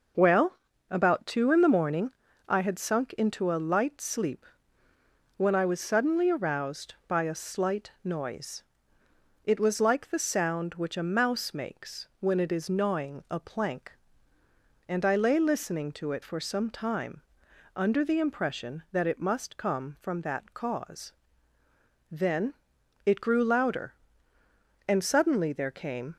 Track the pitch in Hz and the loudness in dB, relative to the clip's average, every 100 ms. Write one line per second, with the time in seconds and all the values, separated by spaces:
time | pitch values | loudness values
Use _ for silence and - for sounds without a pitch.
0 | _ - 180 180 339 _ _ _ _ 185 | _ 4 6 8 4 _ _ _ _ 2
1 | 185 - - 233 240 330 349 190 151 156 | 4 2 0 0 4 6 6 6 2 -2
2 | 247 _ _ _ - 190 190 185 - 226 | -4 _ _ _ -2 0 0 -4 -2 -2
3 | 262 - 220 - 180 165 160 185 277 - | -2 0 -2 0 0 0 0 0 0 -4
4 | - - 170 - - _ _ _ _ _ | -8 -4 -4 -4 -14 _ _ _ _ _
5 | _ _ _ - 196 190 185 180 - 214 | _ _ _ -2 2 2 0 -2 0 0
6 | 285 330 359 330 175 143 139 147 - - | 2 2 2 2 0 -2 -4 -8 -16 -20
7 | _ 170 165 160 - - 185 208 - _ | _ -2 -2 -4 -8 -2 -2 -2 -6 _
8 | 185 165 135 - - - _ _ _ _ | -6 -4 -6 -8 -12 -16 _ _ _ _
9 | _ _ _ _ - 214 214 208 220 262 | _ _ _ _ -2 2 2 4 4 2
10 | - 330 - 202 165 170 170 170 170 - | -2 -4 0 0 0 0 -4 -4 -4 -2
11 | 170 208 247 240 - 147 127 - - - | -2 0 0 0 -6 -8 -8 -10 -16 -16
12 | - _ 190 185 175 170 160 190 202 175 | -16 _ 0 0 0 -2 -2 0 0 -2
13 | 139 143 - 170 - - 202 127 - _ | -6 -12 -8 -8 -8 -4 -4 -4 -14 _
14 | _ _ _ _ _ _ _ _ - 180 | _ _ _ _ _ _ _ _ -6 0
15 | 196 202 220 302 311 294 - 165 147 - | 2 4 4 4 2 0 -2 -4 -4 -6
16 | 151 139 - 165 - 196 226 - 226 208 | -6 -6 -6 -8 -4 -4 -4 -4 -4 -4
17 | 120 151 _ _ _ - - - 190 240 | -6 -12 _ _ _ -20 -14 -2 0 2
18 | 294 320 311 - 160 - 120 151 - 180 | 2 0 0 -2 -4 -4 -10 -12 -4 0
19 | 165 - 175 247 - - 202 135 131 147 | 0 0 -2 -2 -6 -6 -4 -4 -6 -10
20 | - 175 160 135 - - 240 190 - - | -6 -4 -4 -6 -8 -8 -4 -4 -8 -16
21 | - _ _ _ _ _ _ _ _ _ | -18 _ _ _ _ _ _ _ _ _
22 | _ 156 185 160 233 - _ _ _ _ | _ -2 0 0 -2 -6 _ _ _ _
23 | - 202 226 233 233 233 254 - - _ | 0 2 2 2 4 2 2 -2 -8 _
24 | _ _ _ _ _ _ _ _ - 196 | _ _ _ _ _ _ _ _ 0 0
25 | 185 277 320 254 160 143 135 - 156 123 | 4 2 4 2 0 -2 -4 -4 -6 -6
26 | 131 | -6